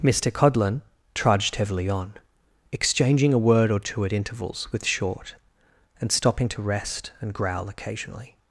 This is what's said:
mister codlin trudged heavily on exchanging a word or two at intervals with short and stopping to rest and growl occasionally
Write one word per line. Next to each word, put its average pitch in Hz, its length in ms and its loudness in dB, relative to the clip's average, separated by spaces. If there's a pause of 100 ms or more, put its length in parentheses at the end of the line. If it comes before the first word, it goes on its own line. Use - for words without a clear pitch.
mister 127 280 2
codlin 120 500 2 (320)
trudged - 440 2
heavily 98 300 -2
on 98 260 -4 (580)
exchanging 139 640 2
a 113 80 4
word 113 260 6
or 104 100 2
two - 240 -4
at 95 80 0
intervals 101 600 -6
with 107 120 -4
short - 520 -4 (640)
and 117 120 -4
stopping 123 380 2
to - 120 -8
rest - 500 -4 (100)
and 104 140 -6
growl 92 340 -4
occasionally - 640 -12 (160)